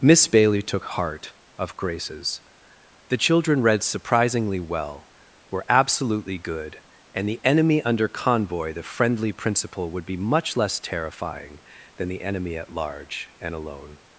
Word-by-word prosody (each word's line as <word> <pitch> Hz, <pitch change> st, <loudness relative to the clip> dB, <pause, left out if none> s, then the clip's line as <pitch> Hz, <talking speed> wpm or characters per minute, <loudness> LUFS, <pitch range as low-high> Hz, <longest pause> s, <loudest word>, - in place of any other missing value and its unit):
Miss 165 Hz, +4 st, +10 dB
Bailey 105 Hz, -2 st, +6 dB
took 100 Hz, -2 st, -4 dB
heart -, -, -5 dB, 0.2 s
of -, -, -6 dB
graces. -, -, -4 dB, 0.7 s
The 125 Hz, -, +1 dB
children 160 Hz, 0 st, +4 dB
read 110 Hz, -2 st, +4 dB
surprisingly 115 Hz, -3 st, +1 dB
well, 75 Hz, -5 st, -7 dB, 0.4 s
were -, -, -5 dB
absolutely 115 Hz, -7 st, +3 dB
good, 80 Hz, -2 st, -8 dB, 0.4 s
and 100 Hz, +1 st, -2 dB
the 110 Hz, +2 st, -4 dB
enemy 155 Hz, +3 st, +5 dB
under 115 Hz, -2 st, +1 dB
convoy 90 Hz, -12 st, -1 dB
the 85 Hz, -, -9 dB
friendly 110 Hz, +3 st, 0 dB
Principal 95 Hz, -5 st, -2 dB
would 90 Hz, -2 st, -7 dB
be 95 Hz, -, -5 dB
much 155 Hz, -, 0 dB
less 105 Hz, -2 st, +1 dB
terrifying 80 Hz, -4 st, -7 dB, 0.4 s
than 90 Hz, -, -4 dB
the 95 Hz, +1 st, -7 dB
enemy 90 Hz, -3 st, -4 dB
at 80 Hz, -, -10 dB
large 80 Hz, -3 st, -7 dB
and 85 Hz, -1 st, -6 dB
alone. 75 Hz, -1 st, -12 dB
100 Hz, 145 wpm, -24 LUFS, 85-120 Hz, 0.7 s, Miss